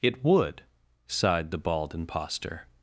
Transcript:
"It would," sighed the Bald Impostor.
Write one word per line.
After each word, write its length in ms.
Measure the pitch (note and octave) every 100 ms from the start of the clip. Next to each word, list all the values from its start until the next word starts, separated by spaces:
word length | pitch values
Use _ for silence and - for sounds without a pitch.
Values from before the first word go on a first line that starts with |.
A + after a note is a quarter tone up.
"It 220 | B2 B2
would," 400 | C#3 F#3 D#2+ - - _ _ _ -
sighed 460 | - G2+ E2+ D#2+
the 60 | E2+
Bald 360 | E2+ D#2+ D#2
Impostor. 760 | E2+ E2 - D#2 - - - - _